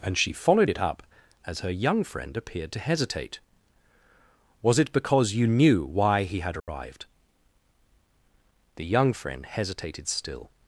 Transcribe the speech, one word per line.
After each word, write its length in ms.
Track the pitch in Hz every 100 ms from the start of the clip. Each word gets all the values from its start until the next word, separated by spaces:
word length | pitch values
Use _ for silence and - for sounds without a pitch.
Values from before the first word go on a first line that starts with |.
And 140 | 95 92
she 160 | -
followed 380 | - - 202 196
it 100 | -
up 240 | 90 - - _ _ _
as 140 | - 87
her 120 | 92
young 320 | 90 123 220
friend 340 | 180 64 67 76
appeared 340 | - 85 80
to 60 | 110
hesitate. 600 | 135 165 131 - - - _ _ _ _ _ _ _ _ _ _ _ _
"Was 180 | 113 120
it 140 | 156
because 400 | 139 - 135 113
you 140 | 110 117
knew 360 | 117 156 101
why 400 | 67 90 104 101
he 160 | 95 98
had 160 | 85
arrived?" 500 | 78 - 71 58 - - _ _ _ _ _ _ _ _ _ _ _ _ _ _ _ _ -
The 80 |
young 260 | 85 113 135
friend 340 | 113 69 65
hesitated 640 | 69 - 95 92 82 73 73
still. 440 | - - 60 - _